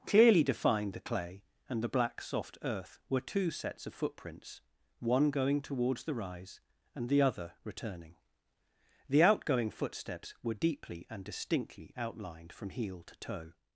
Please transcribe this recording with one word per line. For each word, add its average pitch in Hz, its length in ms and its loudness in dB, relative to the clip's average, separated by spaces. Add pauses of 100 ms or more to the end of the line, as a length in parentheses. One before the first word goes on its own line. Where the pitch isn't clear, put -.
Clearly 208 380 8
defined 107 500 2
the 92 60 -8
clay 92 440 -4 (260)
and 117 120 -2
the 110 80 -2
black 123 320 0
soft - 420 -6
earth 107 440 -6
were 131 140 0
two 190 280 0
sets - 380 -6
of 107 60 -8
footprints, - 680 -8 (380)
one 131 320 4
going 143 300 2
towards 127 420 0
the 156 100 -4
rise, 92 460 -8 (340)
and 120 140 -4
the 143 140 6
other 117 320 0 (100)
returning. 90 520 -8 (920)
The 143 160 6
outgoing 131 460 4
footsteps - 640 -6 (100)
were 113 100 0
deeply 104 560 -4
and 101 140 -8
distinctly - 720 -4
outlined 87 560 -8
from 98 200 -8
heel 92 320 -6
to - 140 -18
toe. 82 360 -8 (220)